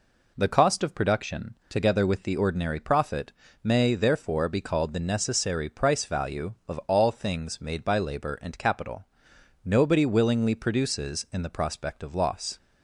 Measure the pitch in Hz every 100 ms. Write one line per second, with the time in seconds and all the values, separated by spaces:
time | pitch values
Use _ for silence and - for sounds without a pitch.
0 | _ _ _ - 98 - 170 - 160 -
1 | 98 107 - 73 - - _ 110 107 101
2 | 98 95 - 87 98 87 82 78 - 147
3 | - 73 69 _ - _ 107 120 123 110
4 | 110 156 - 78 82 95 - 82 80 85
5 | 85 107 - 123 - 85 76 - 139 147
6 | - 73 69 71 85 110 - 78 - 98
7 | 117 - 107 85 80 - 76 80 95 104
8 | 80 71 76 71 87 - 117 - - 62
9 | - _ _ - _ _ 92 107 147 165
10 | 143 107 117 117 113 110 - 117 135 -
11 | 71 76 - 92 82 - 78 - 80 -
12 | 73 87 82 - - - _ _